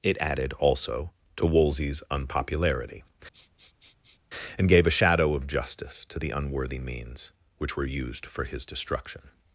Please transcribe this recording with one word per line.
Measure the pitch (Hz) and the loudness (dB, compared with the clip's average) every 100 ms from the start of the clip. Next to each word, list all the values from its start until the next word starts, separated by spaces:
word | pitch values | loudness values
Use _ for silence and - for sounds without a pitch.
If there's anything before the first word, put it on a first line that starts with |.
It | - 78 | 0 0
added | 78 67 65 | 0 0 -2
also | - 71 67 - 58 78 _ _ | 2 4 4 -2 -4 -6 _ _
to | - | 0
Wolsey's | 85 80 76 71 71 71 - | 4 6 4 2 -2 -4 -4
unpopularity, | 71 65 69 65 76 80 64 60 - - _ - - - _ - _ - _ - - _ - - - | -4 -2 -4 -2 0 0 0 -6 -14 -18 _ -20 -20 -20 _ -20 _ -20 _ -20 -20 _ -12 -10 0
and | 92 | 8
gave | 87 82 | 8 8
a | |
shadow | - 90 85 78 | 4 4 4 4
of | 73 69 | 2 -2
justice | 71 - - - - | -4 -4 -8 -8 -14
to | - - | -10 -6
the | 80 | -4
unworthy | 73 71 69 64 65 | -4 -4 -4 -4 -6
means | 64 60 58 62 - _ _ _ | -6 -8 -10 -12 -14 _ _ _
which | 71 | -6
were | - | -4
used | 69 67 62 60 | -4 -4 -6 -8
for | - - | -10 -8
his | 57 60 | -6 -6
destruction. | - - - 64 - - - _ _ | -6 -4 -2 -4 -6 -14 -18 _ _